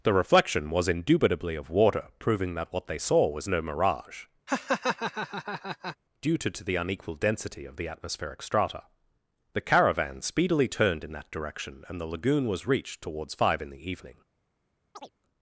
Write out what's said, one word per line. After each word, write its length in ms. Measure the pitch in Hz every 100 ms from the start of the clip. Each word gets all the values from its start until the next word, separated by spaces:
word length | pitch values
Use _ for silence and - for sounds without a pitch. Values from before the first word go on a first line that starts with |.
The 100 | -
reflection 580 | 95 - 180 - - 76
was 160 | 85 90
indubitably 680 | 85 87 160 101 87 85
of 140 | 78 69
water, 380 | 85 107 92 - _
proving 380 | - 104 92
that 180 | 82 82
what 140 | 90 -
they 100 | 78
saw 300 | - 160 98
was 180 | 73 82
no 140 | 87
mirage, 640 | 80 76 95 67 - - - _ - 269 - 262 262 - 226 - 190 196 - 190 196 - - - _ _
due 160 | 147 165
to 120 | -
to 140 | -
the 120 | 90 87
unequal 400 | 87 101 - 78
density 500 | 107 110 - - 69
of 100 | 67
the 120 | 82
atmospheric 540 | 78 82 - 76 -
strata. 420 | - 110 92 - _ _ _ _ _ _ _
The 80 | 104
caravan 640 | - 165 135 82 73 67
speedily 460 | - - 175 156 123
turned 360 | - 107 80
in 80 | 76
that 180 | 76 -
direction, 540 | 82 76 - - 69 -
and 120 | 90
the 60 | 82
lagoon 420 | 82 117 147 123
was 180 | 90 -
reached 360 | 131 - -
towards 320 | - 78 76
five 260 | - 107 80
in 100 | 73
the 200 | 69 85
evening. 260 | 90 67 - _ _ _ _ _ _ _ 392 392 _ _ _